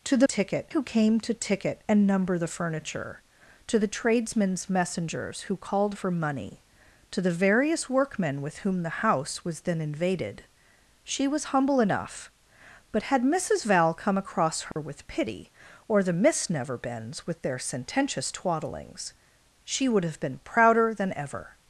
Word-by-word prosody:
To 275 - +3
the 275 +3 +7
ticket 200 -8 +2
who 320 -4 0
came 225 -1 +3
to 235 +1 -2
ticket 200 -3 -2
and 210 -2 +6
number 190 -2 +2
the 170 - -1
furniture, 160 -2 -6 0.5
to 230 - +3
the 215 - +2
tradesmen's 220 -4 0
messengers 180 -3 -2
who 195 -4 -4
called 200 +3 -1
for 190 - -2
money, 150 -6 -4 0.5
to - - -2
the 185 -1 +2
various 255 - +3
workmen 225 - 0
with 150 +2 -8
whom 190 -4 -1
the 165 +4 -4
house 200 -11 +1
was 170 -4 -6
then 175 -3 -2
invaded, 170 +5 -3 0.6
she 275 0 0
was 300 0 -1
humble 270 -1 +3
enough; 220 - -1 0.6
but 215 -2 0
had 270 -2 +2
Missus 365 +7 +2
Val 170 -6 +5
come 200 +3 -1
across 175 -4 0
her 155 - -8
with 145 -1 -12
pity, 320 - -5 0.4
or 205 -3 +5
the 185 -1 0
Miss 315 - +4
Neverbends 120 - -6
with 170 -2 -6
their 125 - -3
sententious 255 - -2
twaddlings, - - -5 0.5
she 270 - 0
would 205 -6 +3
have 160 -2 -5
been 145 -6 -6
prouder 230 -1 +6
than 195 -2 -2
ever. 145 -1 -9
195 Hz, 160 wpm, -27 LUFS, 165-230 Hz, 0.6 s, the